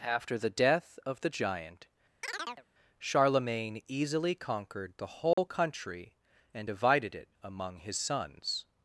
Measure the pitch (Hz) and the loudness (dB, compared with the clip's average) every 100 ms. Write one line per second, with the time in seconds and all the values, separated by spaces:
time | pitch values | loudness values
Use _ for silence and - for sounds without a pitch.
0 | 120 117 - 117 113 101 127 165 - - | 0 -2 0 -2 0 4 6 6 0 -10
1 | - 135 165 - 104 92 80 87 - _ | -8 -4 -4 -2 -2 -2 -8 -14 -20 _
2 | _ _ 440 415 320 - _ _ _ _ | _ _ -8 -6 -8 -10 _ _ _ _
3 | - 147 139 135 123 113 113 110 - 135 | 0 4 6 4 2 -4 -4 -8 -8 -2
4 | 147 156 170 180 - 107 98 101 92 - | 0 0 0 -4 -4 -6 -6 -10 -10 -8
5 | 98 - 160 170 180 - 165 - 101 87 | -10 -2 2 2 2 0 0 0 -10 -10
6 | 87 _ _ _ _ 117 107 98 123 143 | -12 _ _ _ _ -8 -6 2 6 6
7 | 104 82 - _ 98 95 92 90 101 98 | 4 -8 -14 _ -12 -6 -8 -8 -8 -4
8 | - 139 80 - - - - _ | -2 -2 -4 -8 -4 -4 -6 _